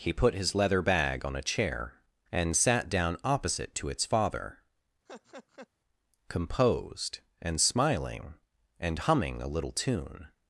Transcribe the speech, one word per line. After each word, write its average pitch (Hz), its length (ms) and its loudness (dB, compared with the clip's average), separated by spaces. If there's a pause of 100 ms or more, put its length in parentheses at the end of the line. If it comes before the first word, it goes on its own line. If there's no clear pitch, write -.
He 87 120 0
put 123 200 4
his 95 220 -2
leather 98 260 6
bag 76 420 2
on 69 120 -4
a 67 80 -4
chair, 62 580 -2 (300)
and 82 260 2
sat 120 320 2
down 87 340 0
opposite - 520 -2
to - 120 -4
its 69 160 -2
father, 101 540 0 (1700)
composed, 90 960 -2 (200)
and 82 200 -2
smiling, 69 720 0 (480)
and 82 180 -2
humming 80 460 0
a 65 40 -6
little 71 260 -2
tune. 78 560 -4 (220)